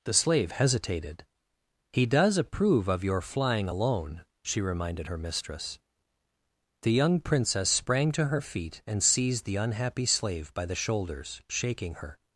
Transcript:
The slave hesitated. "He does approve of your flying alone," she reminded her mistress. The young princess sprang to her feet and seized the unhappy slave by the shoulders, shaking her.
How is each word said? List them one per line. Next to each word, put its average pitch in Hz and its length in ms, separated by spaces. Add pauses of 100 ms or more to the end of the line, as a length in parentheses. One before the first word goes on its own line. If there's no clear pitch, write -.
The 117 80
slave 135 380
hesitated. 92 720 (680)
"He 127 120
does 170 320
approve 156 500
of 92 160
your 95 180
flying 113 480
alone," 90 560 (180)
she - 200
reminded 87 460
her 82 120
mistress. 80 640 (1040)
The 113 100
young 160 280
princess 107 480
sprang 139 440
to 151 140
her 139 140
feet - 460
and 107 160
seized 127 420
the 101 100
unhappy 117 500
slave 87 480
by 87 120
the 87 100
shoulders, 90 760
shaking 101 460
her. - 240 (160)